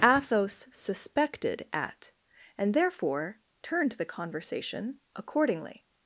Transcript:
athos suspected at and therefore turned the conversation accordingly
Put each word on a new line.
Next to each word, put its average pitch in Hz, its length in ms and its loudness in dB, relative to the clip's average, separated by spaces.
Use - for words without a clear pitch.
athos 233 680 4
suspected - 1000 -2
at - 400 -6
and 202 160 2
therefore 185 680 0
turned 320 300 0
the - 140 -4
conversation - 960 -6
accordingly 214 680 -2